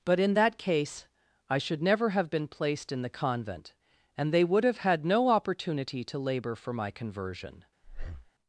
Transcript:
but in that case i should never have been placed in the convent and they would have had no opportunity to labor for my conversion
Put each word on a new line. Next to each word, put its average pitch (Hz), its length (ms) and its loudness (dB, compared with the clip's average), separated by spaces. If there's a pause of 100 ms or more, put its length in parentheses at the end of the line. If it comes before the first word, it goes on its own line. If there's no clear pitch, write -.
but 180 160 2
in 196 140 4
that 214 240 4
case 151 500 -2 (400)
i 135 120 2
should 151 240 -2
never 214 260 4
have 185 220 0
been 151 160 -2
placed 147 440 -4
in 127 120 -4
the 123 60 -6
convent 117 680 -4 (420)
and 151 160 0
they 170 100 6
would 185 200 4
have 247 160 2
had 165 260 2
no 226 240 4
opportunity 160 760 -2
to - 120 -8
labor 127 380 -4
for 123 180 -8
my 110 160 -4
conversion 95 760 -10 (840)